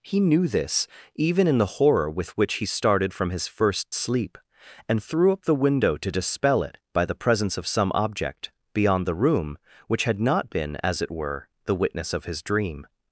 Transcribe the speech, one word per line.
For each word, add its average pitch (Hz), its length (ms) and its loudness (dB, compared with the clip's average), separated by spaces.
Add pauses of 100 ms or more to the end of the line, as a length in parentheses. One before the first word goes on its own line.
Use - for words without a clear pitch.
He - 180 -2
knew 180 280 4
this, 85 400 -2 (280)
even 170 320 2
in 143 100 4
the 107 200 2
horror 110 320 4
with 85 280 -6
which 104 180 2
he 104 100 -4
started 98 480 0
from 92 160 -2
his 87 180 -4
first - 480 -2
sleep, 120 440 -4 (500)
and 110 160 0
threw 175 280 2
up 190 120 -4
the 160 120 4
window 131 420 2
to 95 140 -4
dispel 101 520 0
it - 140 -10 (160)
by 87 120 2
the 87 100 -4
presence 107 420 0
of 87 100 -8
some 98 260 0
object, 101 580 -4 (220)
beyond 98 320 2
the 85 100 -2
room, 87 420 0 (300)
which - 180 -2
had 107 140 -2
not 127 300 0
been, 76 320 -4
as 90 200 -2
it - 80 -4
were, 71 380 -6 (180)
the 101 100 0
witness - 380 -2
of 80 120 -6
his 82 160 -8
dream. 90 440 -4 (260)